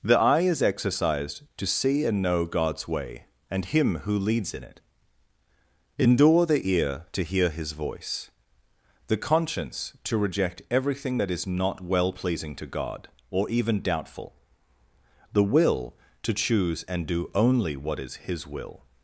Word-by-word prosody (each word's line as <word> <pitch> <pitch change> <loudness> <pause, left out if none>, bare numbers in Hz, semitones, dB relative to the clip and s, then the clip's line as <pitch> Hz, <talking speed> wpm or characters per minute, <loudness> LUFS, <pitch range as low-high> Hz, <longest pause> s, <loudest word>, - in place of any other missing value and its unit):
The 120 +3 +6
eye 160 - +5
is 180 -2 +2
exercised 75 - 0
to 95 - -4
see 140 +9 +2
and 105 -3 +1
know 90 -2 +1
God's 80 -3 -2
way - - -5 0.3
and 95 -2 -2
Him 155 +7 +2
who 105 0 -2
leads 105 0 0
in - - -8
it; - - -19 1.2
endure 155 +8 +7
the 150 -10 +2
ear 80 -5 0
to 95 - 0
hear 90 +1 +2
His 80 -1 -5
voice; 75 0 -6 0.8
the 110 - +2
conscience 160 +6 -1
to 110 - 0
reject 95 -3 -1
everything 130 +1 0
that 100 -6 0
is 90 +1 -3
not 95 +1 -1
well 90 0 +1
pleasing 85 -5 -4
to - - -9
God - - -6 0.2
or 95 +3 0
even 115 -3 +1
doubtful; 80 -5 -4 1.0
the 105 - +4
will 100 - +3 0.3
to 115 - 0
choose 105 -6 +1
and 85 -3 -3
do 85 0 -2
only 110 - +3
what 75 +2 -4
is 65 - -8
His 85 -4 -6
will. - - -11
95 Hz, 155 wpm, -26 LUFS, 85-120 Hz, 1.2 s, endure